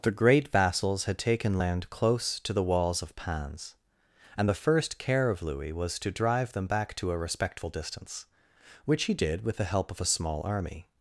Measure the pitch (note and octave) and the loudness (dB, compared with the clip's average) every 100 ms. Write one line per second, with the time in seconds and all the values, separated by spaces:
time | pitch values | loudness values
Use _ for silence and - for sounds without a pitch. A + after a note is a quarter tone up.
0 | A#2 G2+ A#2 C#3+ C#3+ G2 F#2 - G2 G2 | 0 6 6 6 6 4 4 2 0 0
1 | - F#2 A#2 A#2 A2 F#2+ F2+ F2+ - - | -2 -2 0 2 2 2 2 0 -4 0
2 | A2+ A#2+ - - - G2+ F2+ F2+ F2 F2 | 2 2 -2 -6 -2 0 2 2 2 0
3 | E2 - - D#2+ C#2+ E2+ - _ _ _ | -6 -10 -6 -4 -6 -10 -16 _ _ _
4 | _ _ - - G#2 E2+ - D#3+ - - | _ _ -14 0 0 2 2 2 2 -6
5 | - C3 B2+ F#2+ D#2+ C#2 D2 E2 F2 - | -2 2 2 0 -4 -4 -6 -4 -4 -2
6 | G2+ F2+ A2+ A#2+ B2+ G2+ F#2+ G#2+ G#2 - | -6 0 0 0 -2 -4 -2 -2 -2 -4
7 | F2+ E2+ E2 - F#2+ - E2+ E2 - - | -4 -2 -4 -4 -4 -4 -8 -6 -8 -12
8 | - - - _ _ _ - - - D3+ | -14 -16 -16 _ _ _ -20 -12 -2 0
9 | - G3 D#2+ E2 A2+ - F#2+ G2+ F#2 F2+ | 0 0 0 0 -4 -2 0 0 0 -4
10 | F2 - E2 D#2 - G#2 E2+ D#2+ - _ | -2 0 0 -2 -2 -2 -4 -8 -16 _